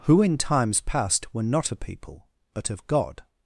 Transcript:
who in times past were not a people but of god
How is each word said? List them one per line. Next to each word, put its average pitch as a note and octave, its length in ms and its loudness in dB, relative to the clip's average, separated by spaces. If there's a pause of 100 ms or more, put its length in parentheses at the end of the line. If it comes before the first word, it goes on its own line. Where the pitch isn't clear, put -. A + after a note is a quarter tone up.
who F3 180 8
in E3 160 2
times A#2+ 420 2
past - 500 -2
were A2+ 140 -4
not C#3+ 260 0
a - 40 -6
people - 520 -14 (280)
but - 160 -6
of G2 160 -10
god C3+ 340 -2 (240)